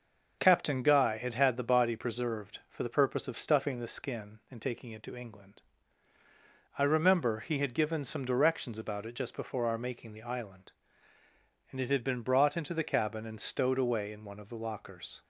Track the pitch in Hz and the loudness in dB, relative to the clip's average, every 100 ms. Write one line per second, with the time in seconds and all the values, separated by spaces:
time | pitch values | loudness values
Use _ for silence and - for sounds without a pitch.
0 | _ _ _ _ 190 175 - 131 127 147 | _ _ _ _ 6 6 2 0 4 4
1 | 123 110 123 117 135 120 120 123 120 113 | 4 0 -4 2 2 2 2 4 4 0
2 | 123 113 123 110 101 - _ - 120 - | -4 -2 -2 -2 -8 -16 _ -6 0 2
3 | 135 143 - 113 - 147 143 123 117 - | 2 2 -4 -6 2 2 2 -4 -4 -4
4 | - 117 104 110 _ 123 139 120 123 107 | -4 -6 -8 -16 _ -6 -4 -4 -8 -10
5 | 131 123 120 101 98 - _ _ _ _ | -10 -10 -12 -14 -20 -20 _ _ _ _
6 | _ _ _ _ _ _ _ - 143 156 | _ _ _ _ _ _ _ -2 2 4
7 | 170 185 127 110 - 143 139 120 151 160 | 4 4 2 -2 -2 -2 0 0 0 0
8 | 139 143 127 123 151 - - 107 110 104 | -2 -4 0 4 4 2 -6 -6 -6 -6
9 | 107 120 123 - 117 127 117 113 123 120 | -6 -6 -6 -6 -6 -2 -2 -2 -4 -8
10 | 113 107 120 123 104 95 - _ _ _ | -12 -12 -6 -6 -8 -14 -20 _ _ _
11 | _ _ _ _ _ _ _ 131 127 135 | _ _ _ _ _ _ _ -6 0 0
12 | 123 127 117 131 143 175 151 160 - 127 | 0 -2 2 4 4 2 -4 -4 0 0
13 | 107 110 113 110 - - 131 131 123 113 | 0 -4 -8 -2 0 2 2 2 2 0
14 | 104 107 107 101 104 113 113 107 - 90 | -2 -8 -10 -12 -10 -6 -6 -6 -10 -12
15 | - - | -10 -10